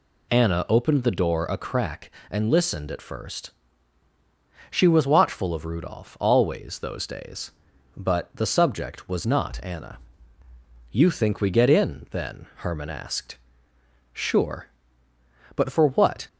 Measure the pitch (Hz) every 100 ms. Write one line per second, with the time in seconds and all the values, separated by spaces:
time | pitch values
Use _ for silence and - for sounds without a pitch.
0 | _ _ _ 120 113 87 - 113 135 147
1 | 120 95 87 82 82 95 - 131 95 73
2 | - - - 104 107 160 - 78 73 76
3 | - 62 53 - - _ _ _ _ _
4 | _ _ _ _ _ _ - - 180 160
5 | 131 156 180 - 92 82 82 85 - -
6 | - - 104 127 92 57 50 - 65 52
7 | - 50 50 - - _ _ _ _ -
8 | 95 87 - - 110 - 165 101 71 -
9 | - 90 110 135 - - 92 87 57 -
10 | - _ - _ - - _ - - 107
11 | 175 - 107 104 101 113 123 175 139 67
12 | - 90 64 52 - - 90 80 76 71
13 | - - - - _ _ _ _ _ _
14 | _ - - 214 76 - - _ _ _
15 | _ _ _ _ _ - - - 151 131
16 | 202 - -